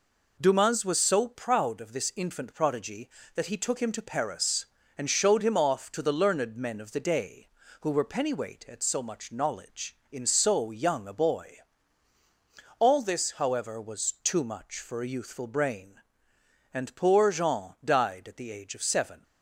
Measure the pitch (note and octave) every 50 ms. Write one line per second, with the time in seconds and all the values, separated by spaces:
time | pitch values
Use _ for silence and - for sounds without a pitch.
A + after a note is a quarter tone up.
0 | _ _ _ _ _ _ _ _ C3+ F#3+ G3 F#3+ G3+ A3+ A#3+ A3 - F#3+ E3+ -
1 | - - F#3+ G3+ B3 A#3+ _ - - A#3+ B3+ A3+ D#3 A#2+ A2 G2+ A2+ G#2 A2+ C3
2 | - - _ G#3+ F3+ F3 - - C3 A2 _ - D#3+ D3 B2 A#2 G#2 A2 G#2 G#2
3 | B2 _ _ - - - _ - D#3+ - G#3+ F#3+ - - B3 A#3+ A#3+ A#3 G#3+ -
4 | - - - D3+ A#2 G#2 F2 - - - - - - _ _ _ _ _ _ -
5 | C#3+ C3+ - - - G3+ G#3 A3+ F#3 A3+ A3 F3+ D3+ C#3 C3+ - - - - -
6 | C3+ D3 C#3+ D3+ F#3+ G3+ F#3 D3 B2 A2+ A2 A#2 B2+ A#2+ A2+ G#2 G#2+ G#2+ - D3
7 | C#3 F3 E3 C#3 G2+ E2 - - - _ _ _ _ - - _ - D#3 C#3+ D3
8 | C3 - - A3 C#4+ D#4 C4+ D#3 A2+ F#2 - _ - - A#2+ _ - - - C#3+
9 | B2 A2+ G#2 - - - A#2+ A#2+ C#3+ D#3 B2 F#2+ F#2 - _ - - - _ _
10 | _ _ - C3+ B2 - - - - G#3+ G3+ D#3+ A#2 A2 A2 G#2+ C3+ E3+ E3 B2
11 | G2+ G2 G2+ G#2 D#3 E3 C3 F#2 E2+ - - - _ _ _ _ _ _ _ _
12 | _ _ _ _ _ _ _ _ _ _ _ - - - - _ A3+ B3 C#4+ D4
13 | A#3 G3 F3+ D#3+ - - - - D3 C3 B2+ B2 A2+ A2+ A2 A2+ G#2+ G#2+ A2 -
14 | - - - _ _ - - F3 C#3 A2+ G#2+ F2+ - _ - - - - B2 A#2
15 | B2 B2+ C3 B2+ A2 - - - B2 A2+ A2 C#3+ D3 C3+ A2+ F#2+ F#2 G2 G2 -
16 | _ _ _ _ _ _ _ _ _ _ _ _ _ _ - C3 C3 - _ -
17 | F3+ F3+ F#3+ G#3 G#3+ G#3 F3+ D#3 E3+ D#3+ C3+ G#2+ F#2 F#2 - _ - B2+ D3 C3
18 | A#2+ G2+ F#2+ F#2 F#2 G#2 - - B2+ A#2 G#2+ G2+ G2 F#2 - - - - - F3+
19 | B2 - F2 - _ _ _ _